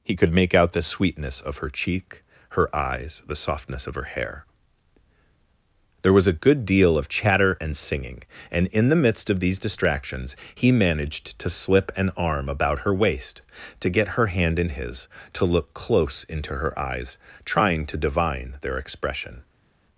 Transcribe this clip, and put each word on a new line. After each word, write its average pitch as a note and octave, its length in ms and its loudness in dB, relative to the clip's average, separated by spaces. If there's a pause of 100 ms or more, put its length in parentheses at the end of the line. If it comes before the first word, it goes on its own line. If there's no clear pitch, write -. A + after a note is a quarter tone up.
He G2+ 120 -2
could F2 180 4
make F2+ 220 4
out F2 180 6
the E2+ 80 0
sweetness D2+ 600 0
of C#2+ 180 -8
her C#2 100 -6
cheek, - 540 -6 (260)
her - 260 -2
eyes, C2 520 -6
the - 80 -6
softness - 520 -4
of - 80 -10
her C#2+ 80 -6
hair. - 420 -8 (1600)
There F#2+ 120 6
was F#2+ 120 8
a F#2+ 80 6
good C3 320 4
deal F#2 320 6
of C#2+ 100 -2
chatter F#2+ 540 0
and D#2 160 -2
singing, B1 460 -2 (260)
and F2 180 0
in A2 220 2
the D#3 60 4
midst A#2+ 340 2
of G2 100 2
these F#2 200 0
distractions C#2 760 -2 (200)
he B2 160 4
managed E2 640 0
to - 120 -6
slip F#2+ 460 2
an F#2+ 220 0
arm D2+ 320 -2
about C#2+ 300 -2
her G2+ 140 -2
waist, F#2+ 500 -2 (380)
to F#2 100 -2
get G2+ 260 0
her B2 80 2
hand E2+ 320 0
in E2+ 120 0
his, B1+ 380 -10 (260)
to - 120 0
look E2+ 300 0
close - 480 0
into D2+ 320 -8
her C#2+ 220 -4
eyes, B1+ 400 -8 (280)
trying E2+ 400 0
to - 120 -8
divine C#2+ 640 -2
their C2 180 -6
expression. - 640 -8 (540)